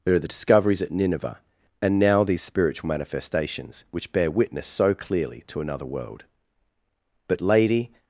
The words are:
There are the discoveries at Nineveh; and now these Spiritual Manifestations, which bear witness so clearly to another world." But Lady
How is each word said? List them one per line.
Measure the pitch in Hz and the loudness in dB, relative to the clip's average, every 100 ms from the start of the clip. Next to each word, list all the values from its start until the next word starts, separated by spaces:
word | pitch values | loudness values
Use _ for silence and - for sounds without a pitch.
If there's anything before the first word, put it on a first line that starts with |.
There | - | 4
are | 90 | 2
the | 71 | 0
discoveries | - - 107 101 98 | -6 4 6 6 0
at | 90 | -2
Nineveh; | 90 95 85 64 55 _ _ _ _ | -2 0 -2 -6 -10 _ _ _ _
and | 98 98 | 0 4
now | 101 101 | 4 4
these | 101 87 | 2 0
Spiritual | - - 82 - 80 | -2 0 0 0 -4
Manifestations, | 76 73 69 - 85 76 - 64 - - | -4 -4 -8 -4 -4 -4 -8 -12 -16 -10
which | 85 - | -10 -4
bear | 95 80 | 0 0
witness | 90 - 73 - | 0 0 -2 -6
so | - 98 | 0 2
clearly | 98 - 90 69 58 - | 2 -2 -2 -2 -8 -10
to | 85 | -8
another | 76 71 67 | -6 -6 -8
world." | 67 57 53 - _ _ _ _ _ _ _ _ _ - | -8 -10 -14 -20 _ _ _ _ _ _ _ _ _ -4
But | 90 | -2
Lady | 90 110 110 117 120 _ | 4 4 4 0 -2 _